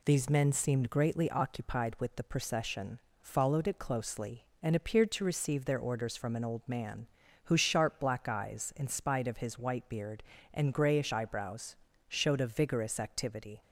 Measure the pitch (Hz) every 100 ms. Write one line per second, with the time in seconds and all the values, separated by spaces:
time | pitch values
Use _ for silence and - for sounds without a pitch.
0 | - 143 127 147 143 139 - 135 123 143
1 | 156 160 170 - 131 - - 127 117 -
2 | 123 - - 135 - 117 - - 104 117
3 | _ _ - - 135 156 156 - - 117
4 | - - 104 117 _ _ 160 165 - 226
5 | 220 - 190 170 - 143 131 131 120 123
6 | 117 - 120 117 117 113 - 120 107 104
7 | 117 _ - - - 165 - 170 156 -
8 | 131 123 - 107 104 110 - - 135 -
9 | - 135 123 113 120 - 123 123 - 113
10 | 104 107 - - - - 143 131 147 147
11 | 139 113 110 107 98 107 - - _ _
12 | _ - 156 139 123 110 151 123 110 -
13 | 107 - 123 107 107 107 _